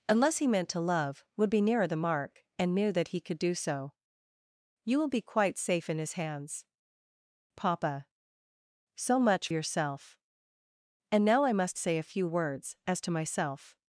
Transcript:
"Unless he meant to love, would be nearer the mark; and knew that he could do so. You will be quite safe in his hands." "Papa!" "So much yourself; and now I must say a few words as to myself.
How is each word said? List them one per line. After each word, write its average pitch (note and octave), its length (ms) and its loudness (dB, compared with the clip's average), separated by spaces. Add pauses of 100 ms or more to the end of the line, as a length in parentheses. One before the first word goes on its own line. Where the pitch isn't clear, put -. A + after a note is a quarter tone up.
"Unless B3 300 4
he D4 80 2
meant F#3+ 220 2
to F3+ 100 -4
love, E3 440 -2 (140)
would G#3 120 2
be G#3+ 120 4
nearer G#3+ 260 2
the D#3+ 80 -2
mark; D#3+ 480 -2 (160)
and F3+ 160 0
knew G#3 160 2
that E3+ 180 0
he F3+ 120 -4
could E3+ 180 -8
do F3 160 0
so. C#3+ 380 -6 (880)
You A#3+ 160 0
will D#4 80 0
be B3+ 140 -2
quite - 360 0
safe F3 320 -2
in D#3+ 100 -2
his D#3 140 -6
hands." D3 520 -8 (880)
"Papa!" D#3+ 520 -2 (880)
"So B3+ 240 0
much G#3 300 2
yourself; D#3 680 -4 (920)
and G#3 120 6
now A#3+ 200 6
I C4 80 4
must F#3 260 0
say E3 200 0
a D#3+ 60 -2
few F#3 240 -2
words D#3+ 480 -2 (120)
as F#3 140 0
to F3+ 100 -4
myself. D#3+ 640 -4 (220)